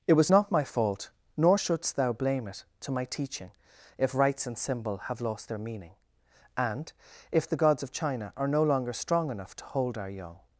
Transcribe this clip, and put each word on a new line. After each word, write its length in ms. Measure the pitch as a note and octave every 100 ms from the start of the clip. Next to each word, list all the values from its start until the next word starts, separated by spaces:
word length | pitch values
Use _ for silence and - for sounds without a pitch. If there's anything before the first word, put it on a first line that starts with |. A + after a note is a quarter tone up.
| -
It 60 |
was 180 | D#3 D#3
not 220 | G3 G3+
my 140 | E3+
fault, 460 | C#3 - G#2+ G2 - _ _ -
nor 220 | E3 G3
shouldst 400 | - E3 - -
thou 160 | B2+
blame 360 | A2+ C3+ C3+ G#2+
it 160 | - - _
to 100 | -
my 120 | B2+
teaching 480 | B2+ - C#3 - F#2 _ _ - - -
if 160 | B2+
rites 320 | C3 C3+ C3+ B2+
and 120 | A#2
symbol 400 | - B2 A2 G2
have 240 | - B2
lost 260 | A#2 G#2+ -
their 100 | G#2+
meaning, 360 | A2 A2 E2+ - _ _ _ _ _ -
and 340 | A#2+ A2 D#3+ _ - - -
if 160 | D#3+ -
the 80 | D3
Gods 260 | D#3 C#3+
of 100 | C#3
China 400 | - D#3 B2+ G#2 -
are 120 | C#3
no 140 | D3+
longer 300 | D#3 C3+ B2
strong 360 | A#2 - E3+ D#3
enough 260 | G#2+ F#2 -
to 60 |
hold 340 | - C#3 B2+ A2+
our 120 | G2
young. 280 | G2 E2+ E2+ _